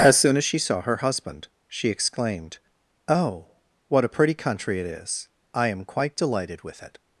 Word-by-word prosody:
As 135 Hz, -1 st, +10 dB
soon 135 Hz, -1 st, +7 dB
as 145 Hz, -, +2 dB
she 160 Hz, -, +2 dB
saw 155 Hz, -12 st, 0 dB
her 115 Hz, +4 st, 0 dB
husband, 135 Hz, 0 st, -3 dB, 0.2 s
she -, -, -2 dB
exclaimed: 100 Hz, -10 st, -2 dB, 0.5 s
"Oh! -, -, 0 dB, 0.3 s
what 135 Hz, -2 st, +4 dB
a 120 Hz, -, +1 dB
pretty 155 Hz, +1 st, +3 dB
country 105 Hz, -8 st, -3 dB
it 90 Hz, -, -5 dB
is! 80 Hz, -, -6 dB, 0.2 s
I 120 Hz, 0 st, +2 dB
am 95 Hz, -4 st, -4 dB
quite 145 Hz, +6 st, -3 dB
delighted 95 Hz, -, -2 dB
with -, -, -14 dB
it." -, -, -18 dB
120 Hz, 185 wpm, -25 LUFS, 95-140 Hz, 0.5 s, As